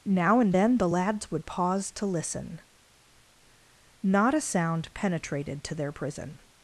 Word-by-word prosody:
Now 195 Hz, +2 st, +5 dB
and 210 Hz, -7 st, +4 dB
then 210 Hz, +7 st, +5 dB
the 185 Hz, -6 st, +2 dB
lads 185 Hz, +5 st, -1 dB
would 155 Hz, -1 st, -5 dB
pause 185 Hz, +1 st, -1 dB
to 210 Hz, -, -4 dB
listen. 170 Hz, -1 st, -5 dB, 1.4 s
Not 200 Hz, +7 st, +4 dB
a 310 Hz, -, +3 dB
sound 165 Hz, -, -1 dB
penetrated 150 Hz, -7 st, -4 dB
to 160 Hz, -, -6 dB
their 145 Hz, -2 st, -5 dB
prison. -, -, -9 dB
185 Hz, 145 wpm, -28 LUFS, 165-205 Hz, 1.4 s, Now